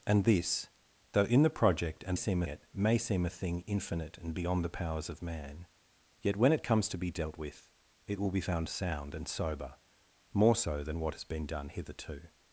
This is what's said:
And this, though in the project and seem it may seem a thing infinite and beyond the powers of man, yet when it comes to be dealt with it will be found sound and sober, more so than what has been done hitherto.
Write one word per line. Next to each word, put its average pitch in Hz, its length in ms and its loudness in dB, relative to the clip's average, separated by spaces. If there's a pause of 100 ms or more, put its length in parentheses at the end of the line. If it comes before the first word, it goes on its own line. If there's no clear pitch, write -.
And 104 200 6
this, 101 440 4 (420)
though 101 140 4
in 127 180 6
the 160 60 6
project 87 580 2
and 90 100 0
seem 90 340 0
it 73 160 -8 (100)
may 107 240 2
seem 92 300 0
a 85 40 -2
thing 87 300 -4
infinite 87 560 -4
and 85 160 -6
beyond 87 320 0
the 82 60 -2
powers 80 380 -4
of 78 140 -10
man, 80 440 -8 (560)
yet 101 140 0
when 127 160 4
it 151 100 0
comes 110 260 2
to 87 100 -6
be 90 120 -2
dealt 80 260 -4
with - 340 -10 (360)
it 101 120 -4
will 98 120 0
be 92 100 0
found 82 280 -2
sound 73 460 -4
and 78 140 -8
sober, 73 460 -4 (580)
more 107 240 6
so 73 260 -2
than 78 180 -4
what 78 120 -2
has - 120 -12
been 80 200 -4
done 73 240 -6
hitherto. 76 600 -10 (240)